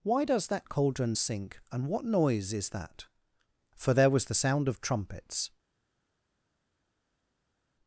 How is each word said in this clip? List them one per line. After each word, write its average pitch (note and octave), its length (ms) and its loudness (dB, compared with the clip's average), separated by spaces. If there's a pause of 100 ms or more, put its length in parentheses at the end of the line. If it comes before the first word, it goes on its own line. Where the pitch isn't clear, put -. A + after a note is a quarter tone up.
Why B3+ 220 2
does B3+ 220 0
that - 200 -4
cauldron C3 480 0
sink, G2+ 460 -4 (120)
and B2+ 140 -2
what G3+ 200 -4
noise B2+ 480 2
is G2+ 160 -4
that?" - 380 -12 (680)
For - 160 0
there C3+ 180 6
was C3+ 220 0
the - 80 -2
sound C#3 320 0
of B2 140 -4
trumpets. - 680 -6 (2250)